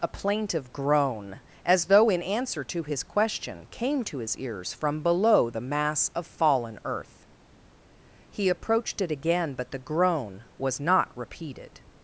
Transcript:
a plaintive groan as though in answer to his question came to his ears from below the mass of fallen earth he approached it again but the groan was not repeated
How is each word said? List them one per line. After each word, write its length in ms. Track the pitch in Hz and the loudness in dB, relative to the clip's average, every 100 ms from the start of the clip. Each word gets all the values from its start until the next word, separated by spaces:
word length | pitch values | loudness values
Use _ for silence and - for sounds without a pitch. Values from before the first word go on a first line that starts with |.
a 40 | 160 | -6
plaintive 640 | - 202 208 208 160 127 | -2 -2 0 -2 -4 -4
groan 680 | - 139 147 139 113 98 95 - - | -4 2 4 4 -2 -8 -14 -16 -8
as 220 | - 180 | 2 2
though 240 | 170 196 226 | 6 6 8
in 140 | 180 | 2
answer 400 | 165 214 254 - | 0 -4 -4 -6
to 180 | 131 175 | -4 -6
his 220 | 156 143 | -4 -6
question 640 | - 202 220 - - 87 85 | -2 0 0 -2 -8 -10 -14
came 360 | - 247 294 | -6 -2 -2
to 120 | 220 139 | -4 -6
his 180 | 113 | -6
ears 380 | - 127 101 90 | -6 -6 -6 -8
from 300 | - 151 151 | -2 -2 0
below 480 | 160 175 220 196 117 | 2 4 6 4 4
the 100 | 113 | -2
mass 480 | 123 147 151 151 - | -4 0 0 0 -2
of 160 | - | -4
fallen 540 | 165 - 160 135 113 110 | -8 2 4 4 0 -8
earth 440 | 131 110 - - - - - - - - - - - - - | -6 -6 -8 -20 -20 -20 -20 -20 -20 -20 -20 -20 -20 -20 -14
he 180 | - 190 | -2 0
approached 520 | 175 - 226 226 - | 0 0 0 0 -4
it 100 | 175 | -4
again 420 | 143 160 175 160 | -2 0 0 0
but 200 | 131 131 | -4 -6
the 60 | 135 | -8
groan 680 | 127 156 185 160 110 95 - - | -4 0 2 2 -4 -10 -18 -4
was 220 | 135 127 | -4 -2
not 360 | 147 185 - - | 2 2 2 -6
repeated 640 | 117 - 160 - 104 - - - | -12 -10 -12 -12 -16 -20 -20 -20